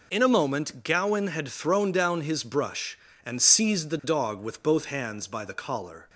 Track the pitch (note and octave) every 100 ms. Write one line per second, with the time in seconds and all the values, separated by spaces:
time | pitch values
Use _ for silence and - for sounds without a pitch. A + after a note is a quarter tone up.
0 | _ G3 B3+ A3+ C#3+ C#3 D3+ C3 C3 E3+
1 | G3+ G#3 G3+ D#3+ C#3 - D3+ G3 G3+ F3+
2 | F3 E3+ D3+ D#3 B2 C#3 A2+ - - -
3 | - - B2 A#2+ - - A3 G3+ D3+ D#3
4 | - D#3 A#2 G#2 G#2+ - D3+ D#3 - C#3
5 | A#2 G#2 G2 A2 G2+ - - A#2+ F2 E2
6 | -